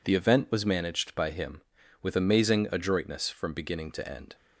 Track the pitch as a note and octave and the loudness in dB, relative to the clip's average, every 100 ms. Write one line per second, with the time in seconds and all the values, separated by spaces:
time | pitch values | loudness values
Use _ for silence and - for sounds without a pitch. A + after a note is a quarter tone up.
0 | - F#2+ G2+ C3 - A2 G#2 F#2 E2+ D#2+ | 2 2 6 4 4 -2 0 0 -2 -4
1 | - - D#2 E2 C#2+ - _ _ _ _ | -6 -4 -4 -4 -8 -10 _ _ _ _
2 | F#2+ F#2+ F#2+ A2 A2 G#2+ G#2 F2 F2 F#2 | -2 0 4 4 6 2 2 -2 0 -2
3 | - - - - E2+ D#2 D2+ E2 D#2 - | -2 -6 -8 -6 -8 -6 -6 -6 -6 -8
4 | - C2+ - - _ _ | -10 -12 -14 -20 _ _